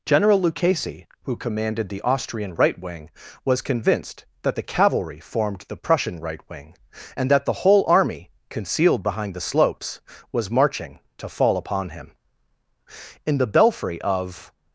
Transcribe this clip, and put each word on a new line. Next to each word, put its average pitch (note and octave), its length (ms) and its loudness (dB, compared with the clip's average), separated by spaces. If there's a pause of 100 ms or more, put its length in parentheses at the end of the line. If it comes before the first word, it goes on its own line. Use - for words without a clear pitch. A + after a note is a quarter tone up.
General G3 340 4
Lucchesi, E3+ 640 -2 (200)
who B2+ 100 -2
commanded A2 540 -2
the F#2+ 120 -6
Austrian A2 540 -2
right D3+ 240 2
wing, E2+ 320 -10 (340)
was C3 160 2
convinced A#2+ 640 0 (160)
that - 140 0
the A2+ 80 -4
cavalry G#2 580 0
formed G#2 480 -4
the G#2 80 -8
Prussian G2 440 0
right D#2+ 280 -8
wing, D#2 260 -14 (420)
and C3 140 -2
that C#3 160 2
the - 180 -4
whole G3 240 6
army, D#3 420 2 (200)
concealed C3 520 0
behind G2+ 320 -4
the F#2 60 -8
slopes, - 600 0 (300)
was A2 180 -2
marching A2+ 500 0 (160)
to - 140 -10
fall A2+ 260 2
upon F#2 400 -4
him. D2 160 -14 (1120)
In D3 140 0
the C3 80 4
belfry A#2 560 2
of F#2 500 -4 (240)